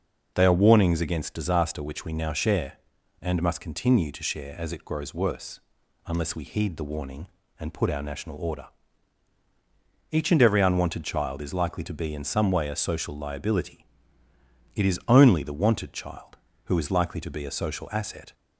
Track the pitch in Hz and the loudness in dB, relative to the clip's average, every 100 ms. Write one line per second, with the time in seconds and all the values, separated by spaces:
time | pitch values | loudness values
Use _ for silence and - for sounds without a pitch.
0 | _ _ _ - 92 90 104 113 90 82 | _ _ _ 2 4 6 8 8 6 2
1 | 82 85 - - 78 87 80 - 73 - | 0 -2 -4 -6 0 0 0 -4 -8 -8
2 | 82 80 80 73 110 95 69 - _ _ | -6 -4 -4 -2 0 0 -2 -12 _ _
3 | _ _ 87 90 87 - 85 76 123 120 | _ _ -2 0 0 -2 -8 -4 2 2
4 | 78 - - 78 69 73 82 82 - 76 | 2 -6 -8 -8 -10 -8 -6 -8 -6 -6
5 | 71 85 92 64 - - _ _ _ _ | -6 -4 -4 -4 -12 -18 _ _ _ _
6 | - 85 82 - 71 107 104 80 73 76 | -6 -4 -4 -6 -6 -2 -2 -4 -6 -6
7 | 69 67 85 _ _ _ 78 - 98 73 | -6 -10 -14 _ _ _ -10 -2 -2 -2
8 | 73 73 - 78 85 73 - _ _ _ | -6 -8 -10 -6 -6 -6 -12 _ _ _
9 | _ _ _ _ _ _ _ _ _ _ | _ _ _ _ _ _ _ _ _ _
10 | _ 160 156 160 117 104 95 90 87 - | _ -2 2 6 6 6 4 4 0 -2
11 | 78 78 69 69 73 92 87 - 82 78 | -4 -4 -4 -6 -6 -2 -2 -4 -8 -6
12 | 80 76 71 113 104 90 73 71 - 82 | -4 -4 -2 0 2 2 0 -2 -2 -2
13 | - 73 73 71 95 98 - - _ _ | -4 -8 -8 -6 -2 -2 -2 -14 _ _
14 | _ _ _ _ _ _ _ - 98 90 | _ _ _ _ _ _ _ -2 0 0
15 | - 127 139 85 71 73 101 113 - - | 6 8 10 6 0 0 0 0 -4 -12
16 | 73 73 - - _ _ - 87 73 90 | -12 -14 -18 -20 _ _ -2 -2 2 0
17 | 85 80 76 73 71 - 85 - 76 107 | 0 -4 -8 -8 -8 -4 -6 -6 -6 -6
18 | - 78 - _ _ | -6 -12 -18 _ _